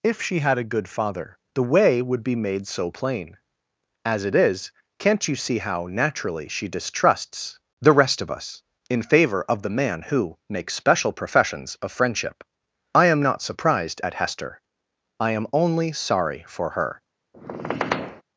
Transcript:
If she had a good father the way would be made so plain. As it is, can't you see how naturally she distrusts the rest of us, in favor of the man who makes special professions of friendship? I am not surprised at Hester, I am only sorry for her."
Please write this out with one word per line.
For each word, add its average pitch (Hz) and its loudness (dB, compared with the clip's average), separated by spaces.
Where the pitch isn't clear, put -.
If 226 0
she 180 -2
had 139 2
a 117 -4
good 110 -2
father 101 -4
the 135 0
way 135 4
would 123 -2
be 123 0
made 101 -2
so 90 -4
plain. 92 -6
As 110 0
it 101 0
is, 113 2
can't 208 2
you 151 -2
see 113 -4
how 92 -4
naturally 92 -4
she - -6
distrusts - 0
the 143 8
rest 135 6
of 85 -6
us, - -10
in 120 -2
favor 127 4
of 110 -2
the 104 -6
man 104 -2
who 113 -2
makes 92 -6
special 135 2
professions 90 0
of 95 -8
friendship? - -2
I 170 8
am 156 4
not 139 0
surprised 113 -2
at 90 -4
Hester, - -6
I 110 0
am 110 -2
only 165 0
sorry 82 -2
for 85 -6
her." 80 -4